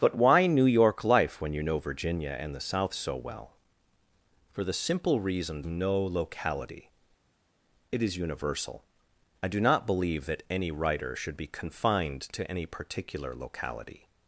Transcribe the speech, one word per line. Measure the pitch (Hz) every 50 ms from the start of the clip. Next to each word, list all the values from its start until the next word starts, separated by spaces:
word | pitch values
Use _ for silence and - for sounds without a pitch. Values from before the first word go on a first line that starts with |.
"But | - 120 -
why | 117 120 127 147 175 185
New | 180 160 135 131
York | 131 120 113 113 110 104 - -
life | 107 120 117 85 73 - -
when | 80 76 76
you | 76
know | 76 78 80
Virginia | 76 - - 69 - - 82 87 82 76 69 71 62
and | 73 76 71
the | 65 -
South | - - 95 98 92
so | - - - - 67
well?" | 64 60 62 57 55 57 - _ _ _ _ _ _ _ _ _ _ _ _ _ _ _ _ _ _ _ _
"For | _ - 98
the | 90 90
simple | - - - 175 180 - 185 151 113
reason | 95 95 92 90 80 - 80 73 71
no | 82 82 85 92 95 98 98 98
locality. | 95 90 87 80 - - - - 82 76 69 64 - - - - _ _ _ _ _ _ _ _ _ _ _ _ _ _ _ _ _ _ _ _ _
It | - 120
is | 113 104 87
universal. | 90 87 80 73 69 71 73 71 - - - 64 - _ _ _ _ _ _ _ _ _ _ _ _
I | -
do | 95 92 104
not | 107 127 151 120 -
believe | - 95 92 92 87 80 76 69
that | 73 78 - - _
any | 92 95 92 85
writer | 76 73 80 78 78 73 - 64 62
should | - - - 76
be | 76 78
confined | - - - - - - - - 113 104 95 85 73 69 67 - - -
to | - - -
any | 92 90 82
particular | - - - - _ - - - - - 76 69 65 64
locality." | 64 64 - - - - 64 58 57 52 - - - _ _ _ _ _